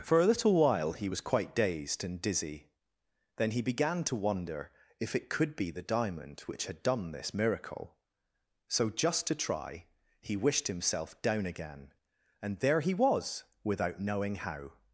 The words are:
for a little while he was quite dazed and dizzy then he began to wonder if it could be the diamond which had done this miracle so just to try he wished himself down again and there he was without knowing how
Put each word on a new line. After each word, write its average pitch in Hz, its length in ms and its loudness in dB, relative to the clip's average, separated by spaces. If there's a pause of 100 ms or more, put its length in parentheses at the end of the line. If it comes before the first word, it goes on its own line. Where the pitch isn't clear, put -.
for 165 160 6
a 175 60 6
little 220 300 6
while 104 380 6
he 98 160 -4
was 95 120 -2
quite 104 340 0
dazed 87 500 0
and 90 180 -4
dizzy 80 460 -2 (680)
then 110 160 2
he 120 100 0
began 147 440 0
to 127 100 -2
wonder 92 560 -2 (280)
if 113 140 -4
it - 160 -4
could 151 260 0
be 87 140 -2
the 87 120 -8
diamond 87 600 -2
which - 240 -8
had - 160 -10
done 107 300 0
this 69 220 -8
miracle - 640 -2 (720)
so 110 220 0
just 160 380 0
to 156 80 0
try 78 500 -6 (360)
he 104 140 -2
wished 123 320 2
himself 87 540 -4
down 110 240 2
again 76 460 -8 (500)
and 104 180 -4
there 151 200 4
he 175 140 0
was 180 500 0 (180)
without 90 380 -2
knowing 101 360 -2
how 73 360 -8 (220)